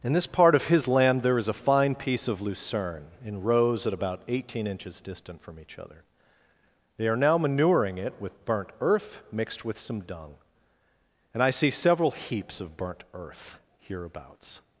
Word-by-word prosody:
In 125 +3 -1
this 175 +2 +3
part 170 -3 +6
of 140 - +2
his 165 -5 +3
land 130 0 +4
there 125 0 +2
is 115 -3 -1
a 110 - 0
fine 140 +2 +3
piece 130 -3 -3
of 105 -5 -3
Lucerne 95 -5 -5 0.2
in 105 -4 -9
rows 120 -1 +2
at - - -1
about 95 -1 -5
eighteen 120 -2 -4
inches 95 -3 -8
distant 90 -3 -14
from 80 -1 -17
each 80 - -19
other. - - -17 0.9
They 110 - -2
are 110 - +2
now 145 +6 +4
manuring 145 - +2
it 95 - -6
with - - -12
burnt - - -3
earth - - 0
mixed 110 +1 -5
with 110 -2 -6
some 110 -3 -7
dung; 80 -5 -14 1.0
and 125 - +1
I 130 - +5
see 130 +3 +2
several 170 +1 +3
heaps 110 -6 -6
of 85 -5 -12
burnt 90 -1 -8
earth - - -15 0.2
hereabouts. 90 -4 -13
115 Hz, 180 wpm, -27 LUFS, 95-130 Hz, 1.0 s, part